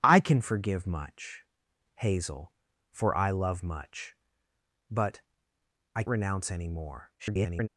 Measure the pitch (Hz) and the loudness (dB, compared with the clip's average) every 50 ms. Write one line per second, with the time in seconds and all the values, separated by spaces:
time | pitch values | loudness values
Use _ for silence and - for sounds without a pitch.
0 | - 131 170 190 - - 151 127 - - 113 104 98 107 95 92 90 95 85 78 | 8 10 8 8 8 6 2 2 4 0 -4 -2 0 -2 -2 -2 -2 -2 -4 -4
1 | 73 71 _ - - - - - _ _ _ _ _ _ _ _ _ _ _ - | -6 -8 _ -16 -16 -16 -16 -18 _ _ _ _ _ _ _ _ _ _ _ -4
2 | - 107 95 90 85 - 73 67 80 - _ _ _ _ _ _ _ _ _ - | 0 0 0 0 -2 -6 -10 -12 -14 -18 _ _ _ _ _ _ _ _ _ 0
3 | 113 104 - 85 98 98 98 95 95 92 90 90 90 87 80 73 69 _ - - | 0 0 2 2 0 2 2 0 0 0 -2 -2 -4 -6 -6 -6 -10 _ -14 -16
4 | - - - _ _ _ _ _ _ _ _ _ _ _ _ _ _ _ 113 113 | -16 -16 -18 _ _ _ _ _ _ _ _ _ _ _ _ _ _ _ -2 0
5 | 107 98 - - _ _ _ _ _ _ _ _ _ _ _ _ _ _ _ 117 | 0 0 -2 -10 _ _ _ _ _ _ _ _ _ _ _ _ _ _ _ -4
6 | 110 - 123 110 101 98 98 95 - - 92 87 85 85 82 82 78 73 65 60 | -2 0 0 0 0 0 -2 -2 -4 -4 -6 -6 -6 -6 -6 -6 -8 -8 -12 -14
7 | - - _ _ - 110 104 95 104 87 87 - - 107 _ | -16 -20 _ _ -6 -2 0 0 0 0 0 -4 -4 -4 _